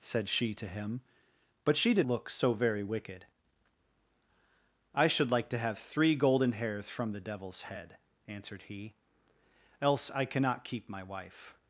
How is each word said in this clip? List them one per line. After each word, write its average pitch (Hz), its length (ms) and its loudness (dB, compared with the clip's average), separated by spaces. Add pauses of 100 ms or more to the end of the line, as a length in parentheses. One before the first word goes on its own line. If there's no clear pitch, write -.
said 110 280 0
she 113 240 0
to 104 140 -8
him, 104 340 -6 (600)
but 151 140 6
she 233 160 4
did 180 140 4
look 123 240 0
so 123 240 2
very 104 300 2
wicked. 98 420 -6 (1700)
"I 160 140 6
should 127 240 2
like 120 180 2
to 120 80 -2
have 113 200 -4
three 156 380 2
golden 131 380 4
hairs 104 340 -4
from 113 240 -4
the 101 80 -6
devil's 95 440 -10
head," 92 340 -14 (300)
answered 104 360 -12
he, 104 300 -12 (880)
"else 143 300 2
I 135 140 0
cannot 131 380 0
keep - 240 -8
my 95 160 -12
wife." 92 520 -14 (140)